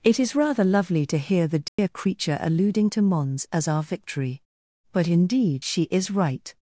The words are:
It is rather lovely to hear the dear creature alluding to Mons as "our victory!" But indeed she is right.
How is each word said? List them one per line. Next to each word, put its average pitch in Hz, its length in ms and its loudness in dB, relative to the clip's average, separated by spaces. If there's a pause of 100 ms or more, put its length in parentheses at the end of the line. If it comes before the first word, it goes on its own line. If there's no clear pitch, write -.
It 226 160 4
is 247 140 0
rather 285 300 0
lovely 185 420 2
to 151 140 -2
hear 170 280 0
the 156 120 0
dear 185 280 -2
creature - 540 -4
alluding 202 500 2
to 214 120 0
Mons 147 500 0
as 160 140 -2
"our 156 160 0
victory!" 139 580 -6 (520)
But 170 160 0
indeed 175 560 2
she - 220 -2
is 185 260 -2
right. 175 420 -2 (220)